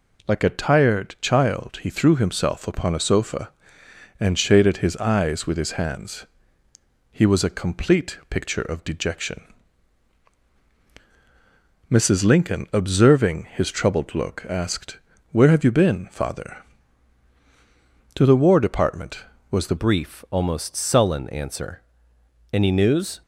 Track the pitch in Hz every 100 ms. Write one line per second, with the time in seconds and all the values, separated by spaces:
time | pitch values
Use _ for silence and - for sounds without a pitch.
0 | _ _ - 202 - - - 147 131 104
1 | - - - 127 127 95 - - 92 -
2 | 147 147 98 - 76 - - - 92 82
3 | - 104 113 - - _ _ _ - -
4 | - _ 101 90 - 101 101 92 90 -
5 | 107 107 82 80 - 82 78 - 82 67
6 | - - - _ _ _ _ _ _ _
7 | _ - 107 95 90 - 90 85 - 180
8 | - - _ - - - - 82 - 80
9 | 85 80 - - _ _ _ _ _ _
10 | _ _ _ _ _ _ _ _ _ -
11 | _ _ _ _ _ _ _ _ _ 117
12 | - 95 98 160 175 85 - 107 92 92
13 | 120 147 104 78 - - 90 - 104 92
14 | 73 82 50 - - 92 87 - - -
15 | _ _ _ 113 139 160 143 123 180 92
16 | - - - - - - _ _ _ _
17 | _ _ _ _ _ _ _ _ _ _
18 | _ - 135 131 156 185 107 - 85 -
19 | 73 - - _ _ 98 - 85 113 98
20 | 73 - - 92 90 78 - - - 127
21 | 101 76 64 73 69 - - - _ _
22 | _ _ _ _ _ 101 98 92 104 156
23 | 196 -